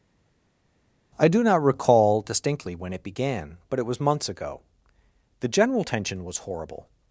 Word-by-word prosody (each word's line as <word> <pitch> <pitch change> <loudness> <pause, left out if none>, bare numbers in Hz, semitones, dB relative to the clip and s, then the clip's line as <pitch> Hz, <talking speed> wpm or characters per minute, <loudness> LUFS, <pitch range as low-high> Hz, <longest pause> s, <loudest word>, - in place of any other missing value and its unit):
I 155 - +7
do 215 +9 +3
not 190 -7 +5
recall 120 -6 +5
distinctly 115 -1 -2
when 90 +1 -10
it 95 - -10
began, 100 - -6
but 130 - -4
it 125 - -1
was 125 +3 -5
months 145 -2 +1
ago. 100 -5 -10 0.8
The 125 - -2
general 220 - +3
tension 100 - -5
was 90 0 -5
horrible. - - -11
125 Hz, 150 wpm, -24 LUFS, 100-145 Hz, 0.8 s, I